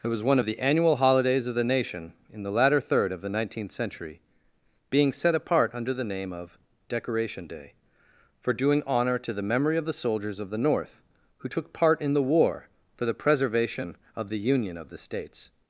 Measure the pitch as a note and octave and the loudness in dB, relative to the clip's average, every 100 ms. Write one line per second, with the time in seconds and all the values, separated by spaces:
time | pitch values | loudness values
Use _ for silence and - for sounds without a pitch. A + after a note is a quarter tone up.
0 | A#2+ A2+ A#2 C3+ G#2+ G#2+ C3 D#3 E3 C3 | -2 -2 2 2 2 -2 0 4 4 4
1 | C3 C3 B2+ C3 A#2+ A#2 A#2+ C3 A#2+ F2+ | 4 4 4 0 0 0 2 0 -2 -6
2 | E2 - _ G#2+ G2+ G#2+ C3+ C#3+ - C3+ | -12 -16 _ -8 -2 2 4 4 2 2
3 | G2 F2+ G2 G#2+ A2 - G2+ - A2+ - | 2 -2 -4 -4 -4 -6 -8 -6 -6 -6
4 | E2 D#2 _ _ _ _ _ _ _ C#3 | -12 -12 _ _ _ _ _ _ _ 2
5 | C#3+ - F3 D#3+ - E3 A2+ B2 A#2 B2+ | 2 2 0 0 2 2 2 -2 -4 -4
6 | A2+ F#2+ F#2+ F2 F2 _ _ _ _ A#2 | -4 -4 -6 -8 -12 _ _ _ _ -6
7 | - A2+ A2+ - E2 E2 C#2+ _ _ _ | -2 -2 -2 -6 -10 -12 -14 _ _ _
8 | _ _ _ _ - B2 C#3 D3 C#3+ B2 | _ _ _ _ -2 2 2 2 2 0
9 | B2 B2 B2 G#2 G2+ B2 D3 D#3+ D#3 D3+ | 0 -2 -4 -4 0 2 2 0 -2 -4
10 | B2 A2 G#2 G2 G2 A2 C#3+ A2+ D#2 - | -2 -2 -4 -6 -6 0 2 0 -2 -14
11 | _ _ _ _ B2+ - C#3+ - D#3+ D#3+ | _ _ _ _ -6 -6 -8 2 2 4
12 | D3 C#3+ C3 E3 A2+ D2 - _ _ _ | 2 0 2 4 4 0 -12 _ _ _
13 | A#2 - D3 D3 C3 A2+ A#2 - - - | -4 0 2 2 2 0 0 -4 -8 -12
14 | _ - G2+ G#2+ G#2+ C3+ G2+ E2+ E2 E2+ | _ -8 -6 -2 0 0 0 -8 -12 -14
15 | - G#2 D#2 - - _ | -8 -8 -8 -14 -18 _